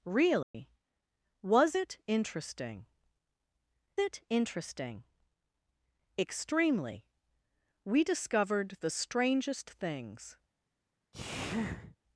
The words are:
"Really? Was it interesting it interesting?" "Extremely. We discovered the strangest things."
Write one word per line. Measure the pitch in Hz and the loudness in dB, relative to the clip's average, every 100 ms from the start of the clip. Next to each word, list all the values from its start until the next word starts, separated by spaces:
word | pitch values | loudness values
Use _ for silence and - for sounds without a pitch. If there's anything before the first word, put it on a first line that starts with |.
"Really? | 175 208 349 240 131 - - _ _ _ _ _ _ _ | 0 4 6 4 0 -10 -16 _ _ _ _ _ _ _
Was | 190 226 311 | 4 6 6
it | 285 277 - - | 2 -4 -8 0
interesting | 220 214 - - - 123 107 113 _ _ _ _ _ _ _ _ _ _ - | 0 0 -4 -8 -10 -10 -10 -18 _ _ _ _ _ _ _ _ _ _ -2
it | 403 - _ | -2 -2 _
interesting?" | 233 233 175 - - 127 110 - _ _ _ _ _ _ _ _ _ _ - | 0 2 -2 -8 -8 -8 -8 -16 _ _ _ _ _ _ _ _ _ _ -4
"Extremely. | 180 - - 311 330 240 123 107 _ _ _ _ _ _ _ _ | -4 -4 -2 2 4 2 -2 -10 _ _ _ _ _ _ _ _
We | 196 262 | 0 2
discovered | 330 359 - 220 196 208 196 - | 2 0 0 0 2 0 -2 -4
the | 165 | -4
strangest | - - 233 254 269 269 262 - | -4 -2 2 4 2 0 -6 -10
things." | - 175 143 113 107 - - _ _ _ _ _ _ _ - - - - 220 214 - - - _ | -6 -4 -4 -8 -12 -16 -20 _ _ _ _ _ _ _ -12 -8 -6 -4 -2 -4 -6 -12 -20 _